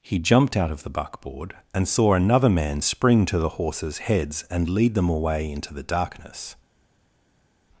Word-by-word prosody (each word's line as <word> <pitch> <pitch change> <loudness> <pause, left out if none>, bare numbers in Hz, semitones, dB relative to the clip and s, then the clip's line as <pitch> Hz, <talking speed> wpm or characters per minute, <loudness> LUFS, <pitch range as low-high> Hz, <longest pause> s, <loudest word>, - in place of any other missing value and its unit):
He 100 - -3
jumped 120 - +4
out 85 -5 0
of 75 - -9
the - - -11
buckboard - - -10 0.2
and 95 -1 0
saw 105 0 +4
another 120 +9 +4
man 75 -6 -1
spring 115 +6 +3
to 90 0 -1
the 80 -1 -3
horses' 75 -2 -6
heads 75 0 -2
and 85 -2 -2
lead 110 +5 +1
them 90 -4 +1
away 80 -1 -2
into 75 0 -9
the - - -11
darkness. - - -6
90 Hz, 170 wpm, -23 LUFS, 80-105 Hz, 0.2 s, jumped